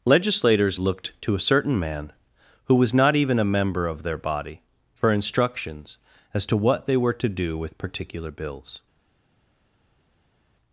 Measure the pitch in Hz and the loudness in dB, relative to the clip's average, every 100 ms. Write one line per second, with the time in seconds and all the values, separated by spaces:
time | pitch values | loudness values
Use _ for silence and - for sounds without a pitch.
0 | 123 156 202 - 120 107 101 92 95 90 | 4 4 4 2 4 4 2 0 -2 -2
1 | - _ - 98 - 139 147 117 80 76 | -10 _ -4 -2 2 2 2 -2 -2 -6
2 | 73 _ _ _ _ _ - 127 123 127 | -10 _ _ _ _ _ 2 4 4 4
3 | 139 151 135 120 101 101 98 90 85 78 | 4 2 0 2 2 2 0 -2 -4 -4
4 | 82 76 78 76 73 78 _ _ _ _ | -6 -6 -4 -6 -8 -16 _ _ _ _
5 | 113 104 101 - 123 - 87 76 78 - | 2 2 0 0 -2 -4 -10 -12 -16 -20
6 | _ _ _ 104 - 110 107 135 - 131 | _ _ _ -6 0 2 2 0 0 0
7 | 120 117 117 92 87 80 80 - 90 - | 0 0 -4 -2 -4 -4 -6 -8 -10 -8
8 | - 85 82 76 76 69 - - _ _ | -10 -10 -10 -8 -10 -10 -16 -20 _ _
9 | _ _ _ _ _ _ _ _ _ _ | _ _ _ _ _ _ _ _ _ _
10 | _ _ _ _ _ _ _ | _ _ _ _ _ _ _